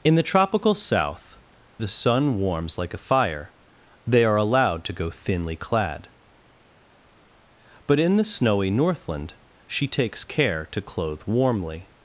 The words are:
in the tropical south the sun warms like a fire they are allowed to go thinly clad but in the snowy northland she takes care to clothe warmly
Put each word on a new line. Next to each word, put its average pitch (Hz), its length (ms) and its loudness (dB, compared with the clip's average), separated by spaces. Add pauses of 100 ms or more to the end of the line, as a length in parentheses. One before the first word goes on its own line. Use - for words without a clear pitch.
in 160 120 4
the 165 80 4
tropical 202 500 2
south 80 640 -2 (380)
the 110 100 -6
sun 127 500 0
warms 87 420 -2
like 90 160 -6
a 101 100 -14
fire 90 480 -2 (520)
they 117 200 4
are 110 100 4
allowed 107 520 2
to - 60 -8
go 85 200 -6
thinly 85 420 -4
clad 92 540 -4 (1800)
but 143 100 6
in 175 200 4
the 214 60 2
snowy 101 460 2
northland 104 640 -2 (320)
she - 220 -4
takes - 380 -4
care 92 460 -2
to 101 100 -4
clothe 78 420 -6
warmly 101 640 -2 (160)